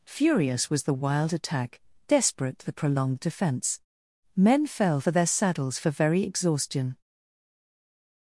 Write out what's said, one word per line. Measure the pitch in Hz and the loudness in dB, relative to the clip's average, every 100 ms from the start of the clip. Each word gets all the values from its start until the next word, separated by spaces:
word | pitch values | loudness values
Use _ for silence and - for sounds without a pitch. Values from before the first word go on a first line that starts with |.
Furious | - - 311 277 139 123 - | -18 0 2 4 2 0 -2
was | 147 | -2
the | - | -2
wild | 131 139 147 160 | -2 0 0 0
attack, | 175 - 143 120 - - - - | -2 -2 -4 -4 -10 -20 -20 0
desperate | 294 - - 131 - | 2 2 -2 -6 -4
the | - | -10
prolonged | - 147 139 131 131 | -2 0 2 0 -2
defense. | 170 - 180 127 - - _ _ _ _ _ | -4 -2 -2 0 -4 -8 _ _ _ _ _
Men | - 202 277 | 2 4 4
fell | 302 - 190 143 | 0 0 0 2
for | 175 | 2
their | 170 170 | 2 0
saddles | - 196 165 135 - | 0 0 0 -4 -2
for | 170 | -4
very | 143 156 175 | 0 2 2
exhaustion. | 208 - 175 147 - 143 131 131 _ _ _ _ _ _ _ _ _ _ _ _ | -2 -2 -2 -2 -2 -4 -4 -8 _ _ _ _ _ _ _ _ _ _ _ _